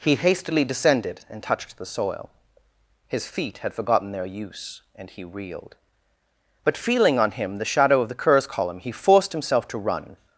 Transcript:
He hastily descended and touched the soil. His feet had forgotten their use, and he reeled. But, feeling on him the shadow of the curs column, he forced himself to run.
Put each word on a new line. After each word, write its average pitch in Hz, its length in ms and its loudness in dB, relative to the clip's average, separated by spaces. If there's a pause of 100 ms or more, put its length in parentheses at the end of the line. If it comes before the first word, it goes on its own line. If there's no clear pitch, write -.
He 147 140 4
hastily 165 500 2
descended 123 640 0
and 110 140 -14
touched - 340 -4
the 92 80 -10
soil. - 460 -6 (760)
His - 200 -6
feet 135 320 -8
had - 160 -6
forgotten 104 360 0
their 95 140 -6
use, 95 560 -12 (140)
and 95 160 -16
he 98 120 -14
reeled. 90 520 -12 (880)
But, 151 140 2
feeling 214 420 2
on 107 140 4
him 101 260 -6
the 110 60 -4
shadow 139 360 4
of 113 80 -2
the 120 60 -8
curs 139 320 4
column, 90 320 -4
he 113 140 -10
forced 190 400 4
himself 139 360 -2
to - 80 -10
run. 95 400 -6 (200)